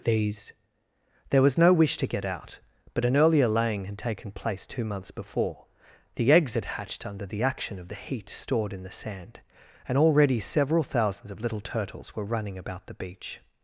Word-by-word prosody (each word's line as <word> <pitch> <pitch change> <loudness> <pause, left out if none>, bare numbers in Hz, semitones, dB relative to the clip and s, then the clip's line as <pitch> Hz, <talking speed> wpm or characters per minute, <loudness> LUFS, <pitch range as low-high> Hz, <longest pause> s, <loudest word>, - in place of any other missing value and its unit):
These 105 -2 0 0.8
there 135 -1 +5
was 140 +2 +5
no 170 +2 +9
wish 160 -6 +5
to - - +1
get - - -4
out. - - -7 0.3
But 120 - 0
an 125 +2 +3
earlier 150 -3 +6
laying 110 -3 0
had 100 +1 -9
taken 105 -2 -6
place 105 -3 -5
two 120 - -5
months 100 -3 -5
before, - - -4 0.5
the 120 - +1
eggs 150 -5 +7
had 115 - 0
hatched - - -6
under 100 0 -7
the 105 +5 -4
action 130 -6 -1
of 90 -1 -12
the 105 +1 -10
heat 110 -7 -7
stored 110 -5 -2
in 95 - -9
the 95 0 -12
sand, 95 -4 -7 0.5
and 130 - -1
already 145 -4 +5
several 150 - +3
thousands 105 -7 -1
of 100 - -10
little 115 -2 -3
turtles - - -6
were 105 - -3
running 105 -3 -4
about 90 - -9
the - - -12
beach. 95 +1 -9
110 Hz, 195 wpm, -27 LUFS, 100-135 Hz, 0.8 s, no